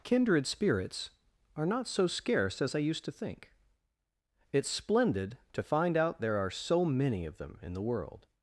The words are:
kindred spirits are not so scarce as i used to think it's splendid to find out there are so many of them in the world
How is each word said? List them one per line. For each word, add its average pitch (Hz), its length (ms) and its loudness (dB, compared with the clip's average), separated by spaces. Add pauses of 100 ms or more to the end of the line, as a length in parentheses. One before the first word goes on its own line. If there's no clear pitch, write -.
kindred 220 440 4
spirits - 640 -2 (460)
are 151 100 -2
not 226 200 -2
so 190 200 2
scarce 147 560 0
as 139 120 -2
i 156 60 0
used 151 240 -2
to 147 80 -6
think - 400 -12 (1000)
it's 139 160 0
splendid 127 720 0 (140)
to 110 100 -4
find 160 360 2
out 160 240 0
there 110 160 0
are 95 140 0
so 175 340 0
many 127 400 0
of 80 120 -8
them - 240 -12
in 87 120 -10
the 95 100 -6
world 110 440 -6 (160)